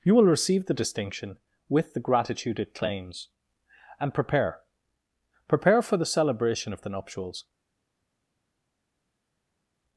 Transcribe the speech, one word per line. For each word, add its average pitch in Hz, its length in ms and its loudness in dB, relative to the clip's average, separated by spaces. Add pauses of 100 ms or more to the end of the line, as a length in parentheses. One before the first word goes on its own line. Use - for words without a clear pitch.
You 196 120 6
will 233 100 8
receive 185 400 2
the - 80 -2
distinction 101 640 -6 (320)
with 156 240 0
the - 60 -4
gratitude 120 600 0
it 104 140 -6
claims, 92 540 -8 (720)
and 143 120 -2
prepare 127 500 -2 (840)
prepare 202 360 4
for - 120 -2
the 170 120 -2
celebration 117 680 -2
of 98 80 -12
the - 80 -10
nuptials.' 95 560 -10 (2500)